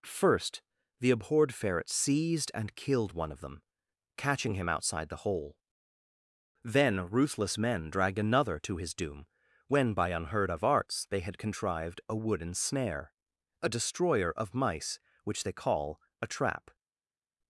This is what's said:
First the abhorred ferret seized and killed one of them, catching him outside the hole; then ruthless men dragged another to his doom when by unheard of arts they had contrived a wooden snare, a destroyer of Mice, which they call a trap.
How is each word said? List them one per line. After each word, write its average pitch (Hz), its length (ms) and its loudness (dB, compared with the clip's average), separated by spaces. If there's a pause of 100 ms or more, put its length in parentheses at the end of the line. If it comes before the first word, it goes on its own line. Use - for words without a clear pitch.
First - 580 2 (400)
the 123 100 4
abhorred 135 440 4
ferret 90 340 0
seized 156 640 0
and 107 220 -4
killed 113 380 0
one 80 180 -2
of 69 100 -12
them, 73 220 -12 (540)
catching 131 400 0
him 90 140 0
outside 78 400 -2
the - 140 -10
hole; 80 340 -2 (1040)
then 107 460 2
ruthless 110 480 2
men 104 320 0
dragged 95 300 2
another 110 400 2
to 92 180 -6
his 85 160 -6
doom 73 320 -8 (420)
when 131 280 4
by 90 140 2
unheard 90 420 0
of 82 120 -2
arts - 460 2
they 98 120 0
had 90 180 -10
contrived 87 680 -4
a 110 80 -4
wooden 95 380 -2
snare, 92 580 -4 (520)
a 170 60 0
destroyer 117 640 2
of 104 200 -4
Mice, 113 460 -2 (240)
which - 200 -4
they 98 100 -2
call 76 460 -2 (220)
a 117 60 -4
trap. - 420 -4 (800)